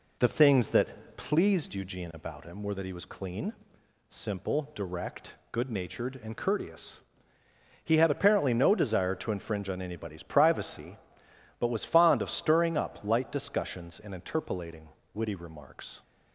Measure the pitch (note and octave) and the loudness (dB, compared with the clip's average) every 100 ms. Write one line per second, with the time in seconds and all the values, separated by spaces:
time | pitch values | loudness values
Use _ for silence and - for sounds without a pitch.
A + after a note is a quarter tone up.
0 | _ _ B2 - D3 C3+ A2+ A2 F#2+ - | _ _ 0 6 8 8 6 4 2 -4
1 | - - - D3+ G3+ F#3+ - G2 F2+ F#2 | -18 -16 0 2 4 2 0 -6 -6 -6
2 | F2 E2 E2+ D2 E2 F#2+ G#2 G2 F#2+ F2+ | -6 -6 -8 -10 -12 -6 -4 -4 -4 -8
3 | - - F#2+ F#2 F3 - _ _ _ _ | -10 -8 -6 -4 -6 -8 _ _ _ _
4 | _ - - F#2+ - C#3+ C#3 - F#2 F2 | _ -8 -6 -4 -2 -2 -4 -8 -4 -4
5 | G2+ - - - _ A2+ C3 G#2 F2+ - | -6 -8 -18 -20 _ -4 -2 -2 -4 -6
6 | B2 C3 A2 A2 - G3+ F2 D#2+ - - | -6 -6 -10 -4 -2 -2 -4 -10 -14 -14
7 | _ _ _ _ _ _ _ _ - D#3 | _ _ _ _ _ _ _ _ 0 4
8 | D#3+ - G3+ G#3+ C#3+ A#2 D3 G3+ B2+ G#2 | 4 4 4 4 2 4 4 4 4 2
9 | F#2 F#2+ - G2+ - G#2 G2 F#2 F2+ F2 | 2 0 -2 -4 -2 -4 -2 -4 -4 -6
10 | D#2+ D#2 - C#3+ D#3+ D#3 - - D#2 G2+ | -10 -12 2 4 4 2 -4 -8 -14 -16
11 | _ _ _ - - _ A#2+ A#2 - E3 | _ _ _ -20 -20 _ -2 -2 4 6
12 | E3+ C3 G2 - - D#3+ E3+ D#3+ F#2+ - | 6 4 0 -4 2 2 2 0 -4 -6
13 | G2+ A#2 C3 C#3+ - - D#2+ F#2 E2+ - | 0 0 0 -6 -4 -4 -4 -8 -10 -12
14 | G#2 F#2+ - - - F#2 E2+ D#2+ D#2 - | -10 -10 -4 -6 -4 -6 -6 -12 -18 -20
15 | _ G#2 A2 F#2+ E2+ D#2 C#2+ - - - | _ -6 -4 -4 -8 -12 -16 -16 -14 -16
16 | _ _ _ | _ _ _